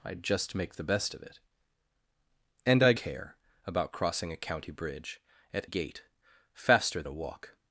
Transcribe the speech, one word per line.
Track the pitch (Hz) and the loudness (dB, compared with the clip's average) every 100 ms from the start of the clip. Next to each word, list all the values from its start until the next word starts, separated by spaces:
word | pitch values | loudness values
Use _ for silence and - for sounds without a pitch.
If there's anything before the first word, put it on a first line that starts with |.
I'd | - 90 | -8 -8
just | - 98 - | 0 0 0
make | 95 90 | -4 -4
the | - | -6
best | 80 101 - | 0 0 0
of | - | -8
it. | - - _ _ _ _ _ _ _ _ _ _ _ _ | -14 -20 _ _ _ _ _ _ _ _ _ _ _ _
And | - 127 | 4 6
I'd | 127 | 8
care | 117 - 67 - - _ _ | 4 -2 -8 -12 -18 _ _
about | - 90 78 | -4 -2 -2
crossing | - 85 - 85 | -2 -2 0 -6
a | 78 | -6
county | - 80 71 | -6 -6 -6
bridge | 73 80 71 - - _ _ _ | -6 -6 -6 -12 -16 _ _ _
at | 98 | -6
gait | - 92 73 - _ _ _ _ _ | -2 -4 -4 -8 _ _ _ _ _
faster | - - 120 - 90 76 | -2 6 6 6 -4 -6
a | |
walk. | 73 73 - - _ _ | -6 -8 -10 -18 _ _